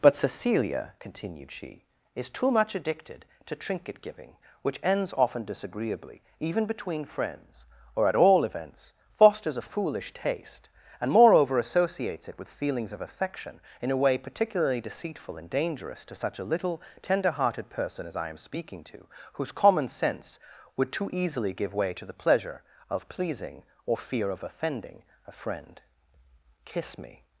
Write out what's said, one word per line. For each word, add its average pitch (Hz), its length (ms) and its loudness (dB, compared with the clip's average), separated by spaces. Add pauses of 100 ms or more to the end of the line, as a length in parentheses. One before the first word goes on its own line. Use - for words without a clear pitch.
"But 143 140 10
Cecilia," 120 800 0
continued 80 540 -12
she, - 340 -14 (300)
"is 123 160 -6
too - 180 0
much 220 240 2
addicted - 500 -8 (220)
to 156 100 -6
trinket - 460 -8
giving, - 340 -14 (280)
which - 180 -2
ends 190 320 2
often 120 320 2
disagreeably 98 800 -6 (160)
even 175 260 0
between 180 400 -4
friends, - 640 -6 (280)
or 107 120 4
at 95 80 2
all 175 280 6
events 82 500 -8 (180)
fosters 208 460 6
a 117 40 -4
foolish 147 500 -4
taste, - 580 -6 (300)
and - 120 0
moreover 160 480 8
associates 120 680 0
it - 120 -12
with 95 100 -10
feelings 127 440 -2
of 90 80 -10
affection - 600 -6 (180)
in 127 120 -2
a 135 60 2
way 131 200 4
particularly 143 640 -2
deceitful 110 560 -10
and 82 140 -12
dangerous 131 540 -2
to 95 100 -14
such - 240 -4
a 98 100 -6
little, 170 320 -2 (220)
tender 190 260 2
hearted 131 400 -2
person 85 380 -6
as 85 80 -12
I 82 140 -4
am 78 100 -12
speaking 127 460 -10
to, - 220 -18 (260)
whose 135 180 -6
common 180 360 6
sense 92 520 -4 (380)
would 131 140 2
too - 220 -4
easily 139 400 -2
give 95 220 -4
way 98 180 0
to 95 140 -12
the - 120 -14
pleasure 101 440 2 (260)
of - 180 -4
pleasing 101 540 -6 (240)
or 117 120 0
fear 107 340 -2
of 92 100 -8
offending - 640 -6 (240)
a - 40 -16
friend. - 480 -8 (840)
Kiss - 320 -8
me - 240 -16 (180)